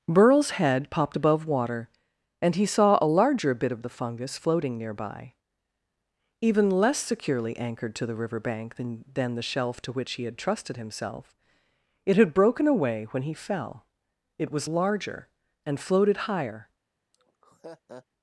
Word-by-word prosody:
Burl's 245 - +7
head 140 -5 +1
popped 150 -3 -1
above 155 0 +3
water 120 -5 -2 0.5
and 175 0 +3
he 205 +1 +3
saw 205 +1 +6
a 155 0 +3
larger 200 - +4
bit 125 +1 -2
of 115 -2 -7
the 120 - -8
fungus 125 0 -7
floating 155 -7 -1
nearby. 105 - -10 1.1
Even 215 -3 +4
less 215 +10 +3
securely 140 - -3
anchored 120 -1 -7
to 125 - -4
the 115 -1 -6
river 115 0 -5
bank 115 +1 -7
than 120 -3 -9
than 125 -3 -2
the 120 - -6
shelf 125 -1 -3
to 130 - -8
which 130 -1 -5
he 125 - -6
had 115 0 -8
trusted 185 - -4
himself, 110 -2 -10 0.7
it 195 - +4
had 225 -8 +7
broken 230 - +4
away 125 - +1
when 130 0 -3
he 160 +2 -5
fell. 145 - -7 0.5
It - - -4
was 150 0 -4
larger 185 +5 -2 0.4
and 145 -2 -4
floated 200 +2 +3
higher. 125 - -5
140 Hz, 155 wpm, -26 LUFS, 120-195 Hz, 1.1 s, Burl's